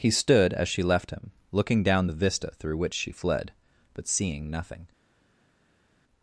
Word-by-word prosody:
He 120 - +4
stood 100 -4 +5
as 85 - -1
she 95 - -1
left 90 0 +1
him, - - -13 0.2
looking 105 +2 +2
down 95 -1 +3
the 85 - -2
vista 95 +4 -1
through 80 0 -6
which 90 - -3
she - - -3
fled, - - -3 0.4
but - - -12
seeing 75 -6 -1
nothing. 85 +2 -9
90 Hz, 165 wpm, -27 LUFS, 85-95 Hz, 0.4 s, stood